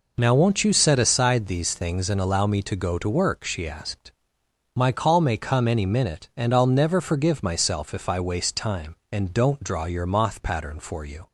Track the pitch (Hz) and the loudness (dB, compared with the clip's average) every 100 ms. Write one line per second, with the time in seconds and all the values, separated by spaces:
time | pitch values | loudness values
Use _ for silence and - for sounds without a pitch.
0 | _ - 120 127 185 196 214 190 - 135 | _ 0 4 6 4 4 2 4 4 4
1 | 113 - 123 123 98 87 85 - 85 92 | 4 2 2 2 0 -4 -4 -4 -4 -2
2 | 92 98 92 98 104 101 - 98 92 85 | -2 0 0 2 2 0 -2 -4 -2 -2
3 | 107 135 190 - - - 80 76 - - | -2 0 0 -2 -6 -6 -6 -8 -12 -14
4 | - _ _ _ _ _ _ - 127 - | -18 _ _ _ _ _ _ 0 0 2
5 | 160 170 151 107 - 131 117 117 95 113 | 2 4 4 0 0 0 2 2 2 0
6 | 113 78 - - 120 127 127 131 156 180 | 0 -4 -14 -6 2 4 4 4 4 0
7 | - 147 160 156 92 85 - 82 76 95 | 0 0 0 0 -2 -2 -2 -2 -6 -8
8 | - 92 90 87 - - 113 95 78 - | -4 -2 -2 -2 -4 -4 -4 -4 -8 -16
9 | _ 104 95 117 131 143 - 87 85 87 | _ -4 -2 2 2 0 -6 -4 -4 -4
10 | 87 104 110 - - 82 73 73 - 82 | 0 0 0 -2 -4 -4 -6 -12 -10 -10
11 | 76 78 - | -10 -14 -16